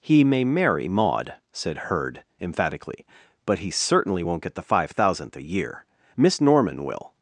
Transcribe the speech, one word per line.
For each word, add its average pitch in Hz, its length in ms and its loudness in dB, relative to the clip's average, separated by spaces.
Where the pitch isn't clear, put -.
"He 151 220 6
may 135 200 4
marry 127 440 0
Maud," 82 480 0
said 78 240 -6
Hurd, 65 460 -4
emphatically, 85 640 -6
"but 98 140 0
he 92 100 -8
certainly 95 540 0
won't 85 220 -4
get 92 120 -10
the 90 60 -10
five 87 300 0
thousandth 87 440 0
a 67 80 -14
year. 82 420 -6
Miss 165 240 2
Norman 123 440 4
will." - 380 -8